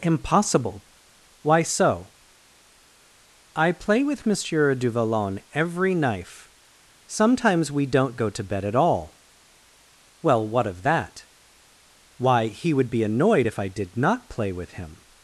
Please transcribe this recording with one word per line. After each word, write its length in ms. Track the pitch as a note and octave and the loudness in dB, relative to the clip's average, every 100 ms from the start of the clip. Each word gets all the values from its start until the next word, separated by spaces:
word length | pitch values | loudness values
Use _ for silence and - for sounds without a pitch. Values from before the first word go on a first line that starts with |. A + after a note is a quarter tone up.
"Impossible! 800 | E3+ D#3+ - F3 G#3 C#3+ A#2+ G2+ _ _ _ _ _ _ | 2 0 2 0 2 0 -2 -8 _ _ _ _ _ _
why 220 | D3 D#3+ | 2 2
so?" 440 | D#3+ - F3+ F2+ F#2+ _ _ _ _ _ _ _ _ _ _ _ _ _ _ | 2 2 2 2 -8 _ _ _ _ _ _ _ _ _ _ _ _ _ _
"I 160 | - E3 | 0 0
play 320 | F3 - G#3+ | 0 0 0
with 220 | C#4+ C#4 | 0 -2
Monsieur 480 | A3 G3 - D#3+ C#3+ | -2 -2 -2 2 2
du 140 | C3 B2 | 2 0
Vallon 520 | A#2 A2+ A2 G2+ G2 - | 0 0 0 -2 -6 -6
every 400 | C#3+ E3+ E3+ F#3+ | -4 -4 0 0
knife. 560 | F3+ C#3 G2 G2 - - _ _ _ _ _ | 2 0 -2 -10 -20 -20 _ _ _ _ _
Sometimes 680 | - - A3 B3+ A3 F3 D3+ | -14 0 2 4 2 2 0
we 140 | C#3+ | -2
don't 300 | C#3 C3+ C3 | 0 2 0
go 140 | A#2+ A2 | 0 -4
to 140 | - | -4
bed 220 | G2+ G2 | -6 -4
at 100 | G2+ | -2
all!" 440 | A#2 E3+ G#2+ D#2 _ _ _ _ _ _ _ _ _ _ _ | 2 2 0 -6 _ _ _ _ _ _ _ _ _ _ _
"Well, 260 | E3 A#2 A2 | 2 2 2
what 200 | A#2+ G#2+ | -2 -2
of 160 | F2 | -2
that?" 420 | A2+ D#3+ G2 - - _ _ _ _ _ _ _ _ - | 0 0 -2 -14 -20 _ _ _ _ _ _ _ _ -2
"Why, 300 | B2+ B2 A2+ | 2 2 0
he 260 | G#2+ E3+ | -2 0
would 160 | C#3 B2+ | 2 0
be 140 | A#2 | 0
annoyed 440 | G#2+ A2 F#3+ G3 A2 | 0 2 4 4 2
if 120 | - | -2
I 100 | G2 | -8
did 280 | F#2 F#2+ A#2 | -6 -6 -2
not 340 | D3+ B3 - | 0 -2 -6
play 220 | - G2+ | -6 -4
with 200 | F2+ E2+ | -4 -10
him." 320 | - D#2+ D#2 _ _ | -12 -16 -16 _ _